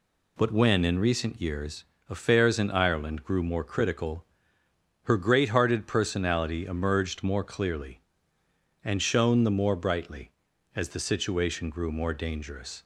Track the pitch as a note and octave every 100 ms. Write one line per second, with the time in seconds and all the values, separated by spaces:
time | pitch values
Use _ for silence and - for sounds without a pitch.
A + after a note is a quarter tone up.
0 | _ _ _ - A2+ G#2+ A#2+ F#2+ F2 F2+
1 | A2+ A#2+ A2+ - E2 D2 D2+ - _ _
2 | _ - - A#2 A#2 A2 G2+ F#2+ F#2 D#2
3 | D2+ D#2 - F#2+ E2+ E2+ D2+ - G#2 F2
4 | D#2+ E2 _ _ _ _ _ _ _ _
5 | - A2 F2+ B2+ C3 B2 A#2+ A#2 - A2+
6 | G#2 - F#2 E2+ D#2+ E2 F#2 F2+ F#2+ G2
7 | F#2 - F#2+ G2+ F#2+ - F#2+ D#2 - -
8 | _ _ _ _ _ _ _ _ A#2 G2+
9 | - B2 A#2 A#2+ A2+ G2 G2+ F#2 F#2 F2
10 | - C#2+ - _ _ _ _ - F2 -
11 | - G#2+ - F2 F2 - E2+ E2 E2+ D#2
12 | E2 D#2 E2 D#2 D2+ C#2 C2+ -